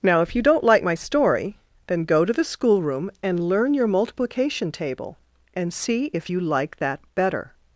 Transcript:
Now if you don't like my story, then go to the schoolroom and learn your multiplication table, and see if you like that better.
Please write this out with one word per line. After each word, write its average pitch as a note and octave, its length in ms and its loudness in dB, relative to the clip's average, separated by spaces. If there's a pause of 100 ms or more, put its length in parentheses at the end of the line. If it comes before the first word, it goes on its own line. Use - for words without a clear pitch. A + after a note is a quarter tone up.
Now F3 180 4
if E3+ 140 -2
you A#3+ 60 0
don't D4 220 4
like A3+ 200 6
my F3 120 0
story, G3+ 640 0 (300)
then E3+ 180 -2
go D#3+ 200 4
to G#3+ 80 0
the D#4+ 100 0
schoolroom F#3 680 0 (100)
and F3 280 -2
learn A3+ 240 2
your B3+ 140 2
multiplication A#3 840 -2
table, - 460 -8 (380)
and F3 180 -4
see A#3+ 380 -4
if E3 200 -6
you F3+ 120 -4
like D3+ 380 -2
that C#3 220 -4 (140)
better. F3+ 380 -4 (220)